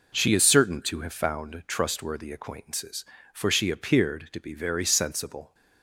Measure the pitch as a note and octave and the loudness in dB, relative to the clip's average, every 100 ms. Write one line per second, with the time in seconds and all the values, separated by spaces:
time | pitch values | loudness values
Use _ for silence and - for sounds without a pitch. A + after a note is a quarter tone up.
0 | _ - B2+ G2+ - C#3+ A2 D#2 - E2 | _ -2 2 6 8 8 6 0 -4 -6
1 | E2 - E2 D2+ D2+ E2 - - D#2+ - | -8 -4 -4 -4 -10 -14 -8 -2 -2 -2
2 | D#2+ D2+ D2+ C#2+ - D2+ - - - - | -8 -10 -10 -12 -12 -14 -10 -10 -10 -14
3 | - - - - G2+ - G2+ D#2 - C#3+ | -14 -20 -20 -2 0 2 0 -2 2 4
4 | D#2+ D2+ D#2 E2 D2 D2+ E2+ E2+ F2+ - | 4 -2 -12 -14 -12 -6 -4 -2 2 2
5 | D2+ - D2+ D2 - _ _ _ | 0 -4 -10 -14 -18 _ _ _